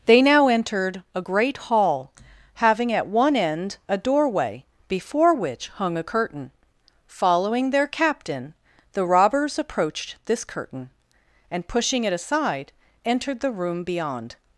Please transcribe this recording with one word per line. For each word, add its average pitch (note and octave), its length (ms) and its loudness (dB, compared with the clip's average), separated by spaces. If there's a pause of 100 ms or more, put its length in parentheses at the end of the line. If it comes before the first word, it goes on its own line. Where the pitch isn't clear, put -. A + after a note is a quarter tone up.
They A#3 160 8
now C#4+ 260 6
entered G3 560 0 (100)
a F#3 80 -4
great G#3 380 0
hall, E3 560 0 (420)
having A3+ 380 2
at F#3+ 140 0
one B3+ 280 2
end F3 420 -2 (120)
a G3 80 0
doorway F#3+ 680 0 (220)
before D4+ 480 2
which D#3 340 -6
hung F3 280 -4
a E3 60 -4
curtain. D3 480 -4 (560)
Following G#3 640 0
their C#4+ 160 2
Captain, E3 680 -4 (380)
the F#3+ 120 -2
robbers G#3 560 4
approached - 580 -4 (100)
this A#3 180 -2
curtain, C3 460 -10 (600)
and E3+ 180 -6
pushing A#3+ 360 -2
it G3 80 0
aside, F3 600 -4 (320)
entered B3 360 -2
the C#4 100 -2
room F3 340 -4
beyond. D3+ 520 -6 (220)